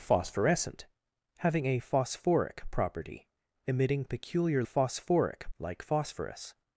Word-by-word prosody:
Phosphorescent, - - +2 0.5
having 165 -4 +1
a 130 -1 +2
phosphoric 135 +7 +1
property, - - -4 0.4
emitting 135 +1 +2
peculiar 135 +3 0
phosphoric 135 +7 +1
like 85 +1 -7
phosphorus. 150 -1 -4
135 Hz, 90 wpm, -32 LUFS, 130-165 Hz, 0.5 s, Phosphorescent